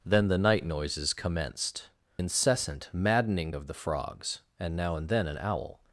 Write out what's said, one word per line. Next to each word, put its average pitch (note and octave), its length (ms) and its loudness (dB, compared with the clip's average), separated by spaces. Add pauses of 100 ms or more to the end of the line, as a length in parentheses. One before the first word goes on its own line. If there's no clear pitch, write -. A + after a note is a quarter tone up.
"Then G#2 260 4
the F#2 100 4
night G#2+ 260 4
noises D2 480 -2
commenced: - 760 -4 (240)
incessant, F2+ 760 0
maddening G2 600 2
of C#2+ 140 -6
the - 60 -10
frogs - 640 -4 (180)
and E2+ 160 -4
now F2 220 0
and D#2 100 -4
then G#2 220 2
an D2 80 -6
owl. - 460 -6 (120)